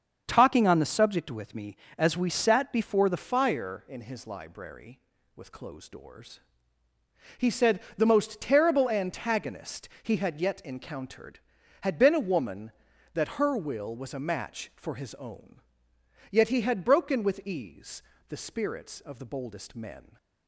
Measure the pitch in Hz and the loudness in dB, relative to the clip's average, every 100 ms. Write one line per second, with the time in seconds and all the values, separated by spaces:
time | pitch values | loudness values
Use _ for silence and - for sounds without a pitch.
0 | _ _ - - 262 247 202 165 151 - | _ _ 2 6 8 8 6 6 4 4
1 | 214 190 - 110 101 117 104 - - - | 2 2 -4 -10 -8 -10 -12 -14 -20 0
2 | 165 175 180 - - 226 277 233 - 196 | 0 2 -2 0 4 4 2 -4 0 2
3 | 196 180 - 247 269 139 95 95 - 131 | 2 0 -2 0 2 0 -6 -10 -12 -14
4 | 110 123 - 98 80 101 87 65 80 131 | -12 -12 -10 -12 -12 -14 -14 -14 -18 -20
5 | _ _ _ - - - 110 76 - 71 | _ _ _ -20 -20 -14 -14 -14 -16 -18
6 | 67 64 117 - _ _ _ _ _ _ | -18 -20 -20 -20 _ _ _ _ _ _
7 | _ _ - - 247 - 233 196 - - | _ _ -20 -2 -2 4 2 2 -6 0
8 | 220 220 - - - 277 330 285 254 214 | 4 6 2 -10 4 4 6 4 2 0
9 | 185 - 233 220 143 87 - - - - | -2 -6 -2 -2 -4 -10 -12 -12 -14 -12
10 | - 202 185 151 185 - 160 131 - 143 | -2 0 0 0 -2 -2 -10 -12 -10 -10
11 | 131 - - - _ _ _ _ 196 151 | -10 -12 -18 -20 _ _ _ _ -4 6
12 | 262 330 185 180 120 95 110 _ _ _ | 6 6 2 0 0 -6 -12 _ _ _
13 | _ 170 151 - 285 254 151 113 104 117 | _ -2 -2 0 0 0 -2 -4 -4 -6
14 | 131 139 151 151 104 - - _ - 120 | -8 -6 -4 -4 -4 -10 -14 _ -8 -8
15 | 139 - 127 101 - - _ _ _ _ | -10 -10 -12 -12 -18 -20 _ _ _ _
16 | _ _ - 208 226 247 220 214 170 302 | _ _ 0 2 4 2 0 -2 4 4
17 | 339 262 202 190 202 170 98 71 - - | 4 -2 -2 -4 -6 -8 -8 -16 -14 -14
18 | _ _ _ 143 - - 196 87 - - | _ _ _ -10 -8 -4 -4 -6 -10 -14
19 | - 123 123 135 123 95 - 117 110 67 | -12 -12 -8 -8 -8 -10 -12 -12 -12 -12
20 | - _ _ _ | -18 _ _ _